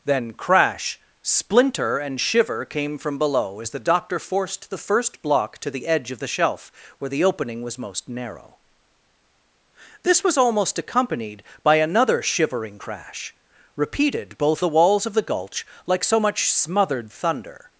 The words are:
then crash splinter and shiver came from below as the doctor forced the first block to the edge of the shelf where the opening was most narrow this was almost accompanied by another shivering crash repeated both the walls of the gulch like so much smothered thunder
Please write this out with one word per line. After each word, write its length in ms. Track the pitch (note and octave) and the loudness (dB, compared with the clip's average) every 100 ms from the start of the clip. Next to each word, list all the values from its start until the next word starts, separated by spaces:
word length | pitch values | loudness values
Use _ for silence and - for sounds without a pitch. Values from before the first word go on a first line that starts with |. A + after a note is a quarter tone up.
then 280 | - C#3 A#2 | 0 -2 -2
crash 640 | A2 - F#3 C3+ F#2 - - _ _ | -8 4 4 4 0 -10 -10 _ _
splinter 760 | - - - A3 C4+ - A#2 C3 | -2 -2 2 4 4 0 -2 -2
and 220 | C#3+ C3 | -4 -4
shiver 460 | - A3+ A3+ A2+ | 0 2 2 -2
came 320 | B2+ D3+ D3 D3 | -4 -6 -6 -6
from 200 | D3+ C#3+ | -6 0
below 420 | D3+ C3+ G2+ G2+ | 2 2 0 -8
as 100 | A2+ | -8
the 100 | C3+ | -4
doctor 400 | A2 F3 - F3 | 0 0 0 -8
forced 500 | - F#3+ F#3 - - | -2 -2 -2 -8 -10
the 80 | F#3 | -12
first 440 | - G#3+ A#3 - | -2 -2 -2 -6
block 380 | D3+ C#3 G#2+ - | 2 2 2 -6
to 120 | D3 | -8
the 160 | B2 E3 | -6 -2
edge 240 | D#3+ A#2+ | -2 -2
of 80 | A#2 | -8
the 80 | C#3 | -6
shelf 440 | - D#3+ F#2+ - - - - | 0 0 0 -12 -20 -20 -10
where 120 | C#3 | -6
the 140 | C#3 | 2
opening 380 | F#3+ F#3 B2 A#2 | 2 2 -6 -4
was 160 | A#2+ A#2+ | -8 -8
most 320 | A2 F#2 - | -8 -10 -8
narrow 480 | B2 A#2+ D#2 A1+ _ _ _ _ _ _ _ _ _ _ _ _ _ - - | -8 -8 -10 -18 _ _ _ _ _ _ _ _ _ _ _ _ _ -20 -4
this 200 | E4+ F4+ | 2 4
was 140 | F#4+ C#4+ | 4 4
almost 420 | B3 G#3+ G3 - | 4 2 0 -2
accompanied 640 | - B3 B3+ C3 A2 G#2 - - | -2 -2 0 -4 -6 -10 -18 0
by 120 | D3+ | 4
another 460 | D#3 D#3 G3 B3 D3 | 6 4 4 4 2
shivering 580 | - E3+ D3+ B2+ A2 G2+ | 0 0 0 0 -6 -10
crash 580 | - G2 D#2+ - - _ _ _ _ | -10 -10 -12 -14 -14 _ _ _ _
repeated 640 | - C#3+ - D4 D3 F#2+ - | -4 -2 2 0 0 -6 0
both 220 | D3+ D#3 | 0 2
the 80 | F3 | 2
walls 380 | D3+ F3 G3+ A3 | 6 6 4 0
of 60 | |
the 100 | G#3 | -2
gulch 420 | E3+ G#2 F#2+ - - - - | -2 -4 -4 -10 -12 -16 -4
like 160 | F#3 | -2
so 160 | - A3+ | 2 2
much 320 | G#3 - - | 2 0 -2
smothered 600 | - D#3 G3 F3+ C3 A2 | -2 0 0 2 0 -6
thunder 580 | - E3+ C#3+ F2+ C#2+ - | -4 -2 -2 -8 -16 -20